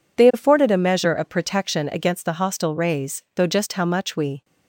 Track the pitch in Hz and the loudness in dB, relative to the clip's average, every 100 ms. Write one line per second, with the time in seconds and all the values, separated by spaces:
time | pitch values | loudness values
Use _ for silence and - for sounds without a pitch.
0 | _ - 240 247 277 294 262 185 180 185 | _ 6 6 6 2 4 4 2 2 2
1 | 170 151 160 175 165 196 - 170 147 165 | 0 -2 -2 -4 -2 -4 -2 -4 -4 -2
2 | 175 175 - 160 190 - 165 156 170 147 | -2 -2 -6 -4 -4 -2 -4 -2 -2 -2
3 | 135 - _ - 180 202 208 - 175 175 | -6 -10 _ -2 0 0 -2 -4 -2 -2
4 | - - 143 139 _ _ | -4 -4 -4 -6 _ _